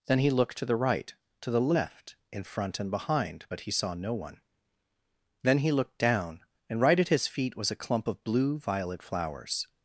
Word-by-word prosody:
Then 130 -1 +4
he 140 +2 +5
looked 125 -3 +2
to - - -3
the 120 - +2
right, 125 +1 0 0.3
to 125 - -5
the 120 0 +4
left, 160 +5 0 0.2
in 100 - -7
front 100 -1 -5
and 100 -1 -4
behind, - - -2
but - - -7
he - - -8
saw 90 - +1
no 100 +7 -4
one. 115 - -8 1.0
Then 130 +2 +6
he 155 +3 +2
looked 135 -3 0
down, 100 -8 +1 0.3
and 115 0 -3
right 165 +7 +7
at 180 - +4
his 155 -4 +4
feet 130 -3 -3
was 105 -1 +1
a - - -3
clump 115 -1 -2
of - - -4
blue 130 +6 +1
violet 95 - -4
flowers. 80 -8 -4
120 Hz, 205 wpm, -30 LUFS, 100-130 Hz, 1.0 s, right